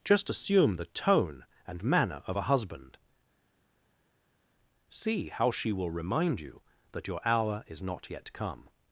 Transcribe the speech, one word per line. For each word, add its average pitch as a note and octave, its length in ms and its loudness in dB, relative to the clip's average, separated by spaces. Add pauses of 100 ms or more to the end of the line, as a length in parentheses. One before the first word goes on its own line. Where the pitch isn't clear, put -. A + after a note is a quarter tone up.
Just - 260 4
assume D#3 460 4
the E2+ 100 -6
tone F2+ 600 0 (220)
and F2 160 -8
manner A2+ 420 2
of F#2 120 -2
a G2 80 0
husband, F2 540 -2 (1900)
see G#3+ 400 -2
how A#2+ 220 2
she A2+ 220 0
will F#2 180 0
remind G2+ 500 0
you C2 220 -12 (300)
that - 140 -6
your F2+ 180 -4
hour A2 420 2
is D#2+ 160 -10
not F#2 280 -6
yet - 220 -10
come!" D#2 380 -6 (220)